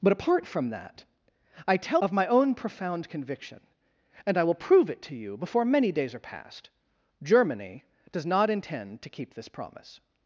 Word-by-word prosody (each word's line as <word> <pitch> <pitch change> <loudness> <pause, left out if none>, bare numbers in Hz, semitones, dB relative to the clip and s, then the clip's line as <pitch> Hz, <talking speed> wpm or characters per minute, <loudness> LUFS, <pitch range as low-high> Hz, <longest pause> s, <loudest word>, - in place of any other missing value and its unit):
But, 200 0 +6
apart 350 - 0
from 120 - -3
that, 110 - -13 0.6
I 190 -1 +5
tell 295 - 0
of 195 0 0
my 195 -1 +2
own 255 +2 +4
profound 180 -7 -7
conviction 140 -4 -10 0.6
and 200 -2 0
I 170 - +4
will 170 +1 +2
prove 375 -3 +5
it - - -9
to 145 - -12
you 105 -4 -10
before 235 +6 -1
many 250 -6 +3
days 135 -6 -3
are - - -10
past - - -16 0.5
Germany 135 - +2 0.3
does 170 -3 -6
not 200 +4 +3
intend 140 - -6
to - - -13
keep - - -13
this - - -14
promise." - - -15
185 Hz, 180 wpm, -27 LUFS, 140-235 Hz, 0.6 s, But